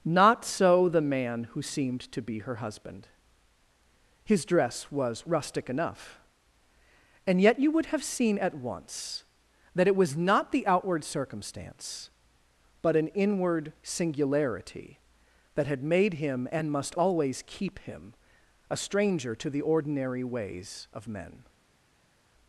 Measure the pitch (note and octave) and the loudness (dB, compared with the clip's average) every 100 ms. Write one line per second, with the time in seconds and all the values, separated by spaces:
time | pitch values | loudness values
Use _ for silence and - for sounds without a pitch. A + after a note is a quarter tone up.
0 | D#3+ F3 G3+ A#3+ - - F#3+ F3+ F3+ E3 | 2 6 6 6 -4 4 6 8 6 4
1 | D3 C3+ A#2+ A#2 A2+ D#3 - - C3 B2 | 2 0 0 -4 -6 -8 -6 -4 -2 -4
2 | - - A#2 A2 G#2 A2 G#2+ - - F#2 | -8 -8 -6 -8 -6 -6 -8 -10 -16 -16
3 | - _ _ _ _ _ _ _ _ _ | -20 _ _ _ _ _ _ _ _ _
4 | _ _ - G3+ - E3+ A#2+ - - C#3+ | _ _ 2 2 4 2 2 -2 -6 -2
5 | B2 A2+ D#3+ E3 - D3 - C3+ E3 - | -2 -4 -2 -2 -2 -8 -4 -4 -4 -6
6 | - - _ _ _ _ _ _ _ _ | -18 -20 _ _ _ _ _ _ _ _
7 | _ _ - F#3 G#3 A#3+ D4 D#4+ D#4 D4+ | _ _ 0 6 6 6 2 2 0 -4
8 | - - A#3 G3+ F#3 D3+ B2 F2 - - | -4 0 0 2 -2 -4 -8 -8 -10 -12
9 | - - _ _ _ _ _ E3+ F3+ F#3+ | -10 -12 _ _ _ _ _ 2 2 4
10 | F3 D3 F3+ A3 D#4+ C#4+ G3+ F3+ F#3+ E3+ | 2 2 2 2 2 0 2 2 2 -2
11 | - D#3 B2+ A2+ - G2 F#2 - - - | -2 -6 -6 -8 -12 -12 -14 -14 -14 -12
12 | - _ _ _ _ _ _ _ E3+ D#3+ | -16 _ _ _ _ _ _ _ 2 4
13 | D#3 G3+ G3 G3+ F3+ E3 D3+ - - - | 2 0 2 2 0 0 -4 -14 -10 -2
14 | E3+ C#3 C#3 C#3+ C#3+ F#2+ - F2+ - - | -2 0 2 2 0 -2 -10 -16 -16 -20
15 | _ _ _ _ _ - C#3+ C#3 D3 F3 | _ _ _ _ _ -4 -2 -2 0 2
16 | G#3 D3+ D3 B2+ B2+ D#3+ D#3 C#3+ C3 F3 | 2 0 -4 -4 -2 -2 -2 -2 -4 0
17 | F3+ E3+ C#3 B2 - - F#3+ - - D#2+ | 0 2 0 -4 -12 -8 -8 -8 -14 -16
18 | F#2 - _ _ _ _ _ C#3+ - G3+ | -18 -20 _ _ _ _ _ -6 -2 0
19 | G#3 F3 B2 A2+ D#3 C#3 D3 D#3+ D3 C#3+ | 2 0 -4 -6 -4 -2 0 0 0 -2
20 | C3 B2+ B2+ A#2+ G2 F2+ G2+ - - A#2 | -2 -4 -4 -4 -6 -8 -12 -16 -14 -14
21 | A2+ G2+ E2 - - _ _ _ _ _ | -10 -10 -12 -16 -20 _ _ _ _ _
22 | _ _ _ _ | _ _ _ _